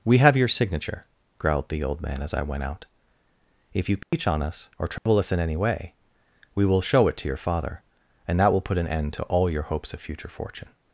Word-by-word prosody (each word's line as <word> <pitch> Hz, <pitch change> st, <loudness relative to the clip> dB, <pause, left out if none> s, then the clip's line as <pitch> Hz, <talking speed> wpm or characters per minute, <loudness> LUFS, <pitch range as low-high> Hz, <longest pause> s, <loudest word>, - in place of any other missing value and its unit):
"'We 120 Hz, +2 st, +7 dB
have 140 Hz, +1 st, +9 dB
your 125 Hz, -1 st, +5 dB
signature,' 90 Hz, -8 st, 0 dB, 0.3 s
growled 75 Hz, -3 st, 0 dB
the 75 Hz, -1 st, -3 dB
old 70 Hz, +2 st, -4 dB
man 65 Hz, +1 st, -6 dB
as 75 Hz, -, -3 dB
I -, -, -1 dB
went 70 Hz, -1 st, -5 dB
out. 75 Hz, +7 st, -8 dB, 0.9 s
'If 95 Hz, -, -2 dB
you 100 Hz, -, +1 dB
peach 165 Hz, -, -3 dB
on 75 Hz, -, +1 dB
us 75 Hz, +4 st, -5 dB
or -, -, -3 dB
trouble 110 Hz, -2 st, +2 dB
us 95 Hz, -, +1 dB
in 90 Hz, -, +2 dB
any 80 Hz, -2 st, -2 dB
way -, -, -2 dB, 0.6 s
we 100 Hz, 0 st, +4 dB
will 95 Hz, -1 st, +4 dB
show -, -, +5 dB
it -, -, -1 dB
to -, -, -4 dB
your 65 Hz, -, -3 dB
father 85 Hz, -2 st, -4 dB, 0.4 s
and 85 Hz, -, 0 dB
that 105 Hz, +1 st, +7 dB
will 95 Hz, -, +2 dB
put 100 Hz, -2 st, -2 dB
an 85 Hz, -1 st, 0 dB
end 75 Hz, -1 st, -3 dB
to -, -, -5 dB
all 90 Hz, 0 st, +2 dB
your 75 Hz, -1 st, -3 dB
hopes 80 Hz, -1 st, -5 dB
of -, -, -10 dB
future -, -, -10 dB
fortune. -, -, -11 dB
85 Hz, 235 wpm, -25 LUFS, 75-100 Hz, 0.9 s, have